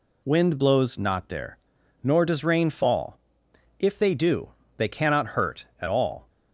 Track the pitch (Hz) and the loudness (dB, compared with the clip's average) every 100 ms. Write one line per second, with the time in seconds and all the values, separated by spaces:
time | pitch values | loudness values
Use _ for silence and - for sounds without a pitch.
0 | _ _ 131 160 175 139 139 135 131 - | _ _ 0 2 2 2 4 4 2 -2
1 | 101 92 - 80 60 - _ _ _ _ | -2 -2 -6 -10 -10 -16 _ _ _ _
2 | 127 160 165 156 156 165 165 - 123 98 | 0 2 2 0 0 2 0 0 0 0
3 | - - _ _ _ _ _ _ 196 - | -4 -16 _ _ _ _ _ _ -2 0
4 | 208 139 165 110 - _ _ - 110 - | -2 2 0 0 -4 _ _ -4 -4 -2
5 | 151 147 113 - 87 - - _ 85 110 | 0 0 0 -2 -4 -6 -20 _ -4 -2
6 | 104 - - _ _ | -2 -6 -20 _ _